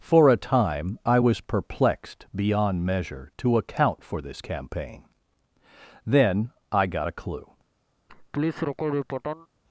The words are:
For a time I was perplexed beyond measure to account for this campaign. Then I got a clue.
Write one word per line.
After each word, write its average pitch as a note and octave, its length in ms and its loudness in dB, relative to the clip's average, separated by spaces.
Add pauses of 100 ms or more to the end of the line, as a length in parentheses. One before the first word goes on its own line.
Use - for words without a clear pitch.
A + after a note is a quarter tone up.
For D#3+ 280 6
a B2 80 6
time F#2 680 0
I B2 140 4
was A#2+ 240 2
perplexed - 920 -2
beyond G2+ 520 0
measure F2 540 -4
to A#2 200 2
account - 460 -2
for - 180 -6
this C3+ 180 -12
campaign. C#2+ 680 -8 (1000)
Then A2+ 460 2 (200)
I G2 140 4
got E2 240 -4
a E2+ 60 -4
clue. - 420 -10 (2250)